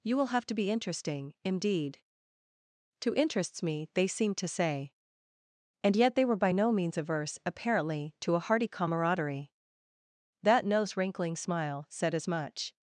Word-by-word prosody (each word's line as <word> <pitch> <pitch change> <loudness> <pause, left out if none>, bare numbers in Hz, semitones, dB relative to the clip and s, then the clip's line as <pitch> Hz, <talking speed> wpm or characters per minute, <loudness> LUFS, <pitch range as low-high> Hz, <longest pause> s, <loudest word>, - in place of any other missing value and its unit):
"You 240 +4 +1
will 280 -1 +3
have 245 -1 0
to - - -3
be 210 -2 0
interesting, 160 -9 -4
indeed, 185 -6 -1 1.0
to 235 - 0
interests 260 - +1
me," 155 -2 -3
they 185 0 +3
seemed 200 0 0
to 180 - -2
say; 145 -6 -2 0.9
and 200 0 +5
yet 245 +3 +6
they 260 -1 +5
were 235 -2 +3
by 195 -2 +3
no 205 +6 +3
means 175 -5 0
averse, 155 -2 -2
apparently, 160 -6 -1
to 170 - +1
a - - +4
hearty 225 +5 +2
camaraderie. 165 -6 -1 0.9
That 220 +1 +6
nose 210 -1 +1
wrinkling 185 -3 -2
smile 150 -5 -3
said 165 -1 -1
as 160 +1 -2
much. 165 -6 -3
180 Hz, 160 wpm, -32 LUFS, 160-215 Hz, 1.0 s, yet